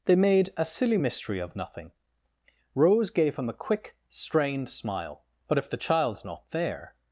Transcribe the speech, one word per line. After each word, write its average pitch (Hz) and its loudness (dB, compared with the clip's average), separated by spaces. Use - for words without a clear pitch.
They 180 6
made 190 4
a 180 0
silly 233 0
mystery 120 -2
of 87 -6
nothing. 85 -10
Rose 190 4
gave 151 2
him 127 -4
a 110 -6
quick, - -4
strained 139 -2
smile." 87 -6
But 151 0
if 135 -4
the - -6
child's 135 -2
not - -12
there 101 -6